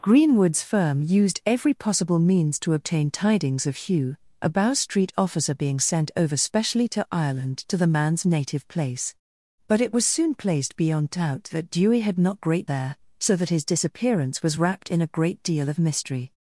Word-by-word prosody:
Greenwood's 215 - +5
firm 155 -9 0
used 190 +2 +2
every 250 +6 +2
possible 185 -4 0
means 165 -4 +3
to 160 +4 -1
obtain 150 -1 -1
tidings 145 -9 0
of 140 - -3
Hugh, 140 -7 -2 0.3
a 180 - +1
Bow 195 +9 +2
Street 195 -8 0
officer 160 -5 0
being 140 -1 -3
sent 155 +3 +2
over 160 -4 +1
specially 220 - +1
to 210 -2 -3
Ireland 135 -5 -3
to 200 - -1
the 180 - +2
man's 160 +2 +1
native 150 -5 -1
place. 130 -7 -4 0.5
But 215 0 +3
it 245 -1 0
was 240 0 +3
soon 325 +5 +3
placed 165 - -2
beyond 155 -3 -1
doubt 165 -7 -4
that 165 +1 -5
Dewey 205 +7 +3
had 205 -4 -2
not 190 +3 +1
great 165 -1 -1
there, 135 -1 -5 0.2
so 210 -4 +3
that 175 -1 -2
his 165 -3 +1
disappearance 170 - -1
was 160 -2 0
wrapped 175 +4 -1
in 170 -2 0
a 165 0 -4
great 165 +2 -2
deal 155 -6 -1
of 150 +3 -3
mystery. 140 -5 -2
170 Hz, 185 wpm, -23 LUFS, 150-195 Hz, 0.5 s, Greenwood's